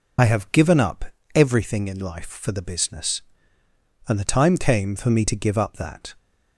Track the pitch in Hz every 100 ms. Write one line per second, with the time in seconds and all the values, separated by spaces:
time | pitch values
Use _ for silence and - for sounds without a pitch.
0 | _ - 117 110 - - 160 160 98 -
1 | - _ _ 156 139 120 95 107 101 95
2 | 92 85 - - - 101 87 87 - 82
3 | - - - _ _ _ _ _ _ _
4 | - 104 98 131 156 175 - 113 98 101
5 | 123 113 110 104 107 107 98 - 82 -
6 | - - _ _ _